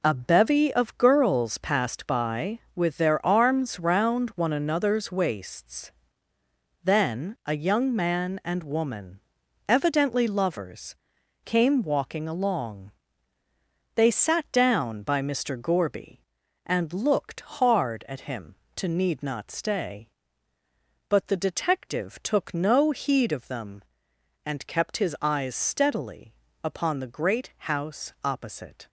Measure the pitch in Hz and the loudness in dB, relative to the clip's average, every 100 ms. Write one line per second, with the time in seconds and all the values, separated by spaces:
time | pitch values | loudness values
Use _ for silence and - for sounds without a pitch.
0 | 156 135 123 170 226 294 302 - 240 - | 2 0 4 4 6 4 2 2 -2 4
1 | 240 294 240 131 117 - - 139 123 - | 6 6 4 2 0 -4 -2 0 0 -6
2 | - 127 117 113 170 226 _ - 170 - | -2 0 0 -2 -4 -8 _ -2 -2 2
3 | 160 156 - 214 240 262 254 - 170 180 | 2 4 4 4 4 2 -2 -2 2 2
4 | 226 240 240 - 165 147 147 165 208 214 | 2 0 -4 -2 -2 0 0 0 0 -2
5 | - 180 165 107 95 - _ - - _ | -2 0 0 -2 -8 -14 _ -14 -14 _
6 | _ _ _ _ _ _ _ _ 175 208 | _ _ _ _ _ _ _ _ 2 2
7 | 156 113 175 226 - 151 165 214 269 226 | 2 -2 -6 -8 -4 -2 0 2 2 0
8 | 175 175 180 190 - 175 156 156 151 110 | 0 -2 -2 -6 -4 -4 -2 -2 -2 -6
9 | 92 95 _ _ _ _ - 254 339 294 | -10 -16 _ _ _ _ 0 2 2 2
10 | 285 247 233 202 190 131 92 87 - - | 0 0 0 0 -2 -2 -12 -14 -18 -20
11 | _ _ _ _ - 226 247 285 165 147 | _ _ _ _ 0 2 4 2 2 -2
12 | 131 156 160 170 196 175 117 101 95 _ | -2 -6 -6 -2 -2 -2 -4 -8 -16 _
13 | _ _ _ _ _ _ _ _ _ - | _ _ _ _ _ _ _ _ _ 4
14 | 226 - - 330 - 247 254 202 123 107 | 4 4 2 0 2 2 4 4 0 -4
15 | 101 143 139 139 - 127 120 175 160 - | -2 0 0 -4 -4 -4 0 0 0 -4
16 | - - _ _ _ _ - 180 160 180 | -14 -20 _ _ _ _ -4 -2 -2 -2
17 | 262 262 - - - - 247 214 127 113 | 2 0 -2 -18 -16 0 4 4 0 -4
18 | - 135 - 117 82 - _ - 180 165 | -8 -10 -6 -8 -8 -20 _ -6 -2 0
19 | 185 151 143 117 - - - 202 104 101 | 0 -2 -4 -6 -8 -8 -4 -4 -6 -10
20 | 117 _ _ _ _ _ _ _ _ _ | -16 _ _ _ _ _ _ _ _ _
21 | _ 202 - 185 190 - - 370 - 127 | _ 2 2 0 0 -2 0 0 -2 -6
22 | 95 - - 208 - 170 190 254 311 - | -6 -10 -2 -2 0 -2 4 4 4 0
23 | - 277 233 139 - 120 104 101 _ _ | 0 2 2 -2 -4 -8 -8 -12 _ _
24 | _ _ _ _ 151 147 - 170 - - | _ _ _ _ -8 -8 -2 -2 -2 0
25 | 185 - 151 147 131 - - - 285 226 | -2 0 -2 -2 -4 -4 -4 0 0 0
26 | 117 85 113 _ _ _ 156 - 165 139 | -8 -12 -20 _ _ _ -8 -2 -2 -2
27 | 127 - 170 233 - _ - 147 151 - | -6 -4 -2 -2 -6 _ -4 -4 -4 -10
28 | - _ 139 131 113 - 78 - - | -14 _ -4 -4 -8 -12 -14 -16 -20